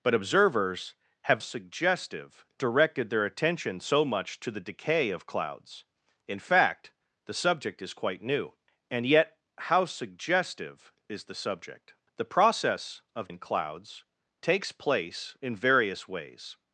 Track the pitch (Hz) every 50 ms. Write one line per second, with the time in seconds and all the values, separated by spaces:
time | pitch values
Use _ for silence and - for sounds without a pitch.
0 | _ 123 117 110 98 98 151 190 208 190 131 110 98 92 92 - - - - _
1 | _ _ _ _ - - 127 110 - - - 123 92 90 - - 156 180 185 -
2 | - - 101 80 71 71 _ - _ _ _ _ 139 120 113 139 156 156 - -
3 | 117 101 117 110 104 101 - - 156 160 175 160 - 117 92 90 - - 143 147
4 | 156 135 110 98 90 - - - - 127 107 104 90 - - - - 151 160 165
5 | 139 107 90 82 - - - 98 82 73 73 - _ - - - _ _ _ _
6 | _ _ _ _ _ - 101 98 - - 180 185 147 92 82 _ - - _ _
7 | _ _ _ _ _ - 104 - - 175 175 143 - 110 90 - 95 90 - -
8 | - 101 95 - 101 120 143 131 90 73 _ _ _ _ _ _ _ _ 123 120
9 | 120 127 151 156 160 - _ _ _ _ _ - - - 165 185 185 160 - -
10 | 135 101 92 87 - 151 175 185 170 - - - 87 73 71 _ - - _ _
11 | _ _ 107 92 - - 95 - - 113 98 85 - - 65 - _ - _ _
12 | _ _ _ - 117 _ - 175 196 226 - - - 127 98 87 - - - -
13 | _ _ _ 120 104 92 90 87 - - 110 90 80 76 78 82 101 - - -
14 | _ _ _ _ _ _ _ _ - - 175 202 190 - - _ - 151 135 107
15 | 82 85 - - - - - _ - 127 117 95 107 131 135 127 113 98 92 -
16 | - - 92 87 76 65 60 57 - - - _ _ _